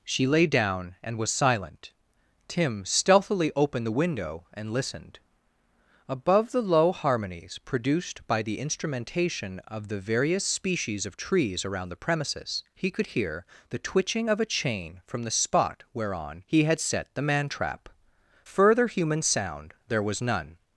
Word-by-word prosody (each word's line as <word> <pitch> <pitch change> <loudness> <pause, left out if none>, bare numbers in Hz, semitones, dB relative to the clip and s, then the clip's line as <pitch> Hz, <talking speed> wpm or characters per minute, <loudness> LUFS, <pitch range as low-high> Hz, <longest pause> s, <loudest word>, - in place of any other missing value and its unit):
She 130 - +1
lay 155 +6 +6
down 95 - +1
and 115 0 -7
was 110 -1 0
silent. 115 - +1 0.6
Tim 130 - -1
stealthily 190 - +5
opened 140 -4 +1
the 110 - -1
window 110 - -2
and 110 +1 -8
listened. 130 +2 -5 0.9
Above 185 - +3
the 250 - +1
low 170 -5 +5
harmonies 110 - -3
produced 140 +6 -2
by 110 -1 +1
the 110 -1 -5
instrumentation 135 - -3
of 110 +2 -11
the 105 -1 -6
various 140 - +1
species 155 - -1
of - - -10
trees 115 - 0
around 95 -2 -5
the 90 - -11
premises 160 - -2
he 185 - -2
could 215 +2 -2
hear - - -4 0.2
the - - -6
twitching 220 +4 0
of 215 +1 +2
a - - +3
chain 95 - -3
from 120 +2 -7
the 115 - -6
spot - - +2
whereon 80 +5 -6
he 155 +4 +5
had 160 +1 +2
set - - -2
the 130 - -5
man 145 0 +1
trap. - - -5 0.5
Further 220 +5 +6
human 160 -7 -1
sound 80 - 0
there 110 -3 +1
was 105 -2 -2
none. 90 -10 -3
130 Hz, 155 wpm, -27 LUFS, 105-170 Hz, 0.9 s, lay